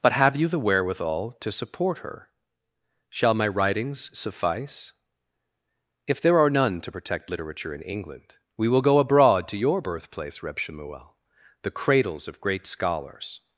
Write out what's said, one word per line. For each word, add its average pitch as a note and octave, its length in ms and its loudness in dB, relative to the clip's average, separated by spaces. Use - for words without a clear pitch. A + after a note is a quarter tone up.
"But A#2 120 4
have C3+ 220 4
you D#3 120 0
the E3 120 -2
wherewithal F#2+ 720 0
to - 180 -6
support - 480 -4
her?" - 300 -14
"Shall A#2 240 2
my A2 140 0
writings G2+ 680 -2
suffice? G2+ 760 -4
If C#3 120 -2
there E3+ 200 4
are D3+ 100 6
none B2+ 320 2
to - 100 -10
protect - 420 -8
literature D#2+ 440 -8
in D2 100 -10
England, F2+ 520 -10
we A2+ 120 2
will B2+ 140 4
go C#3+ 160 6
abroad C3 500 6
to G#2 80 -8
your D3 240 0
birthplace, E2 640 -8
Reb D2+ 160 -8
Shemuel, D2 580 -10
the F#2+ 80 -4
cradles A2+ 580 0
of - 120 -16
great F#2+ 260 -2
scholars." - 760 -6